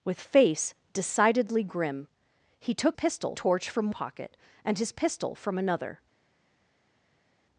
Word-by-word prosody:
With 185 -1 -4
face 205 - +5 0.2
decidedly 225 +3 +3
grim, 160 -7 -4 0.5
he 240 - -2
took 310 +8 +1
pistol 330 0 -2
torch 185 -3 0
from 215 -3 -1
pocket - - -9 0.3
and 215 0 0
his 230 - -1
pistol 335 0 -2
from 200 -3 -4
another. 180 -3 -2
210 Hz, 120 wpm, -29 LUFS, 180-235 Hz, 0.5 s, face